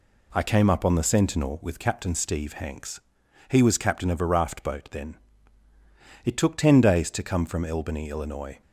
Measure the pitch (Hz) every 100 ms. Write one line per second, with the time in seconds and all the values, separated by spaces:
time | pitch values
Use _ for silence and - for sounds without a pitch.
0 | _ _ _ 95 - 107 104 85 92 85
1 | 80 107 95 85 67 76 - - 120 -
2 | 90 85 - 78 76 - 73 67 - -
3 | _ _ _ _ _ 131 120 - 110 -
4 | 90 85 87 87 82 - 76 71 - 76
5 | 76 - _ _ _ _ _ _ _ _
6 | - - - - 160 160 151 143 113 87
7 | 78 - - 92 85 82 80 82 78 78
8 | 78 73 73 71 69 - _